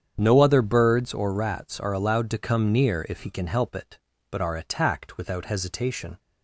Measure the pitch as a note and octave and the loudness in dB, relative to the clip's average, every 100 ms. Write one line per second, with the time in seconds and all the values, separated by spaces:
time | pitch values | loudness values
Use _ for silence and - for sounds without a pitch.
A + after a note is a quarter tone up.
0 | _ - G#2 B2+ C#3+ C#3 G#2+ A#2+ A#2 A#2+ | _ 0 6 8 8 4 4 4 4 2
1 | A#2+ G#2+ G2+ G2 A2 F#2 - - G2+ G2 | -2 -4 -2 -2 -4 -6 -10 -6 -4 -2
2 | G2+ A2+ A2+ A2+ - A#2 G#2+ A2+ C3+ E2+ | 0 0 -2 -6 -2 0 2 2 2 0
3 | - F2+ - - F2 G#2+ A#2+ - - - | -4 -8 -8 -6 -4 -2 -4 -6 -14 -20
4 | _ _ _ - F2 D#2+ - - D#3 F2 | _ _ _ -4 -4 -4 -8 -2 -2 -2
5 | - - F#2 F#2 - G2+ F2+ - B2+ - | -10 -12 -6 -6 -4 -6 -6 -6 -6 -6
6 | E2 F2 _ _ | -12 -14 _ _